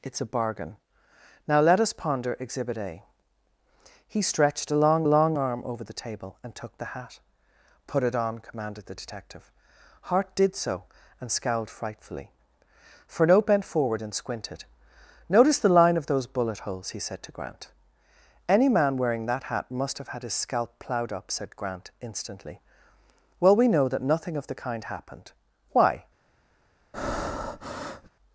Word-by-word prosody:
It's 135 -1 -7
a - - -2
bargain. 115 -2 -4 0.7
Now 150 0 +5
let 170 +4 +7
us 225 -2 +2
ponder 130 -5 -3
Exhibit 125 -1 -5
A". 105 -4 -8 1.0
He 210 - -2
stretched 145 -4 +2
a 150 - +3
long 155 +1 +5
long 155 +1 +5
arm 125 -3 -2
over 120 -1 -7
the - - -10
table, 105 -5 -11
and 120 -3 -14
took - - -14
the - - -8
hat. - - -13 0.7
"Put 140 -3 0
it 125 0 0
on!" 115 -1 -2
commanded 105 -2 -11
the - - -11
detective. - - -14 0.5
Hart 190 +1 -1
did 195 -1 +4
so, - - -4 0.3
and 125 -3 -5
scowled 115 -3 -1
frightfully. 110 -12 -10 0.8
Furneaux 175 +5 +6
bent 205 -2 +3
forward 125 -9 0
and 105 -2 -9
squinted. 115 -1 -7 0.6
"Notice 255 - +7
the 195 -7 +5
line 170 0 +8
of 155 -3 -2
those 135 -3 -1
bullet 115 -5 -2
holes," 95 -2 -7
he - - -10
said - - -6
to - - -14
Grant. - - -12 0.7
"Any 210 +9 +6
man 140 - +3
wearing 120 -3 -1
that 125 +2 -3
hat - - -3
must 135 +2 -4
have 140 - -12
had 125 - -9
his 120 -4 -4
scalp 120 -1 -3
ploughed 120 -2 -4
up," - - -7
said - - -5
Grant 95 -2 -8
instantly. 115 -5 -9 0.8
"Well, 190 +3 +8
we 245 +1 +6
know 145 - +4
that 130 0 -3
nothing 155 +3 0
of 140 - -6
the 135 - -6
kind 115 -5 -7
happened. - - -12 0.4
Why?" - - +4
130 Hz, 160 wpm, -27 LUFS, 115-160 Hz, 1.0 s, line